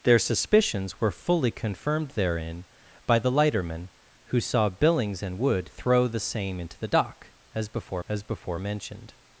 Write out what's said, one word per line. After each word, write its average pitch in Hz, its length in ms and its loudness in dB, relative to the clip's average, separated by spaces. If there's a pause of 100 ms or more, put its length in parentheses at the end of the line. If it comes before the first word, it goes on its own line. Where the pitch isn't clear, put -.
Their 120 160 6
suspicions 110 800 0
were 107 120 2
fully 151 400 0
confirmed 143 640 -4
therein 85 500 -2 (400)
by 117 140 4
the 123 120 0
lighterman 95 580 0 (360)
who - 140 0
saw 110 300 2
Billings 107 520 0
and 92 160 -6
Wood 104 380 0
throw 123 320 2
the 113 120 -4
same 98 400 -4
into 85 200 -10
the 110 80 -6
dock, 131 400 -2 (260)
as 110 160 -4
before 92 380 -6
as 107 160 -4
before 92 360 -6
mentioned. 101 560 -8 (260)